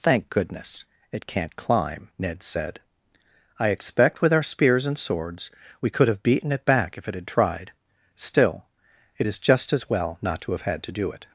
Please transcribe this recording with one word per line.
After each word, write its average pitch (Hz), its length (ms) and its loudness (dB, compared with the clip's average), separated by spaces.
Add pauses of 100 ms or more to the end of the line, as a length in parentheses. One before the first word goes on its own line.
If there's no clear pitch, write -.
"Thank 131 300 0
goodness - 540 0 (260)
it - 160 -10
can't 82 280 -6
climb!" 78 600 -2
Ned 87 240 -6
said. - 380 -4 (800)
"I 110 80 0
expect, - 520 2
with 165 140 4
our 160 80 4
spears 131 460 2
and 143 100 -4
swords, 85 540 -4 (280)
we 120 100 -2
could - 160 4
have 107 160 -2
beaten 139 300 2
it 139 120 -6
back 120 320 2
if - 120 -10
it 98 80 -8
had 90 100 -10
tried; 90 460 0 (420)
still, - 520 0 (520)
it 117 80 0
is 107 140 -2
just - 340 4
as 143 160 -2
well 85 320 -2
not 85 220 -4
to - 100 -6
have 85 100 -4
had 87 200 -4
to - 100 -12
do 95 200 -4
it. - 120 -16 (100)